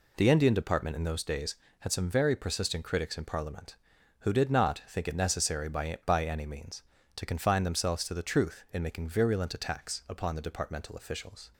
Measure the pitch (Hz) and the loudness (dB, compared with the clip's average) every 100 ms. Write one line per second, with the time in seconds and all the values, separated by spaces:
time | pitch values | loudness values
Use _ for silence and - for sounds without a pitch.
0 | _ - 104 156 135 101 - 82 80 76 | _ 4 6 8 6 4 2 0 0 -2
1 | 82 80 - 73 71 - _ _ 92 - | -2 -2 -2 -4 -4 -10 _ _ -4 -2
2 | 90 127 147 131 92 - 95 85 - 90 | 0 2 2 0 -2 -2 -2 -4 -2 -2
3 | 78 - 80 82 76 73 - - _ _ | -2 -6 -4 -4 -4 -10 -16 -20 _ _
4 | _ _ 107 104 135 135 98 - - - | _ _ 0 2 4 4 2 0 -6 -4
5 | 82 78 92 - - 78 78 76 78 - | -2 0 0 2 0 -2 -2 -4 -4 -4
6 | - 82 80 78 76 71 - - _ _ | 2 2 2 -4 -4 -8 -12 -16 _ _
7 | _ - - 85 - 95 90 82 92 85 | _ -12 -4 0 2 4 2 0 0 -2
8 | - 85 - 151 87 - - 90 82 - | -2 -4 0 2 2 -4 -8 -4 -4 -4
9 | 80 92 117 101 87 - - 80 - - | -2 2 2 2 -2 -4 -6 -6 -6 -10
10 | - 92 87 78 78 - - 76 - - | -10 -4 -2 -2 -6 -6 -6 -6 -8 -14
11 | - 90 - - - | -8 -8 -8 -16 -20